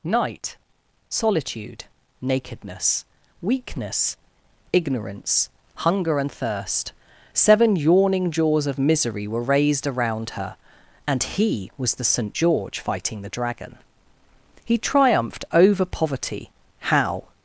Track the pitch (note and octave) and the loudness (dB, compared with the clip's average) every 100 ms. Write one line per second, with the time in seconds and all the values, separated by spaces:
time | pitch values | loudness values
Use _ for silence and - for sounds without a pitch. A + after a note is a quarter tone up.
0 | D#3+ A3+ C#3+ G2 - - _ _ _ _ | 0 0 0 -6 -12 -14 _ _ _ _
1 | _ - A3 F#3+ - A2+ G#2 - - _ | _ 0 2 2 -2 -10 -10 -14 -18 _
2 | _ _ B2+ C3 - A#2+ G2 F2+ - - | _ _ -2 -2 -2 -12 -12 -4 -2 -2
3 | - _ _ _ F3 C4 - C#3 G#2+ - | -8 _ _ _ -2 -2 -2 -6 -4 -4
4 | - - _ _ _ _ _ F3+ D3+ B2+ | -4 -6 _ _ _ _ _ 0 2 -4
5 | G#2+ G2+ - - - _ _ - E3+ G3 | -4 -8 -2 -2 -2 _ _ -2 0 0
6 | E3 D3 C#3 - A#2+ G2+ G2 - - - | 0 0 -2 -4 -4 -4 -4 -6 -8 -14
7 | _ - _ - - G#3+ A3+ F#3+ D3 F#3 | _ -20 _ 0 4 6 6 4 4 6
8 | G3 F#3 F3+ D#3+ D#3+ D3+ C#3+ C3+ C#3 D3+ | 4 2 0 2 2 2 0 0 2 2
9 | A#2+ G#2 G#2 A2+ A#2+ C#3+ D3 C#3+ C#3+ B2 | 0 -4 -4 -4 2 2 4 2 -2 0
10 | A#2 A2 A2 - F#2+ - - - - _ | 0 -2 -6 -6 -8 -10 -20 -20 -20 _
11 | - C3+ - - A3 A#2+ F#2 - B2+ - | -2 -2 -2 -2 0 0 -4 -6 -6 -2
12 | B2 - G#2 - E3+ C3+ F#2+ - - F#2+ | -2 -2 -2 0 2 2 -2 -6 -4 -4
13 | - G#2+ G2 - A#2+ A#2 - E2 _ _ | -6 -8 -10 -6 -6 -6 -12 -16 _ _
14 | _ _ _ _ _ - - A#3 - C#4+ | _ _ _ _ _ -20 -2 -2 2 4
15 | C4+ D#3+ A#2 - - E3 G3 F#3+ F3+ - | 4 4 0 -8 0 6 6 4 -2 -2
16 | D#3 C#3 - G#2 - _ _ _ - D3 | -2 -2 -6 -8 -10 _ _ _ 0 0
17 | A2 F2 - _ | 2 -4 -10 _